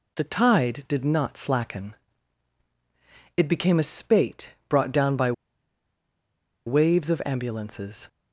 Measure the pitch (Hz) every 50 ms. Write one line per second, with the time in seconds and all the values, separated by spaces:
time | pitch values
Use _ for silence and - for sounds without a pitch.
0 | _ _ _ - 147 - - - 233 247 226 160 127 120 120 143 135 _ 143 135
1 | 127 147 156 160 139 - _ - - - 135 123 117 _ - 98 98 104 107 _
2 | _ _ _ _ _ _ _ _ _ _ _ _ _ _ _ _ _ _ _ _
3 | _ _ - - _ _ _ - 156 143 170 - - 185 175 160 151 - - -
4 | - _ 226 196 135 110 - - - - _ _ _ _ - 143 - 131 127 147
5 | 139 139 139 127 131 123 120 _ _ _ _ _ _ _ _ _ _ _ _ _
6 | _ _ _ _ _ _ _ _ _ _ _ _ _ 117 127 147 156 165 175 175
7 | 151 151 170 143 - 143 135 123 123 123 110 110 107 104 - - 101 101 104 -
8 | - - _ _ _ _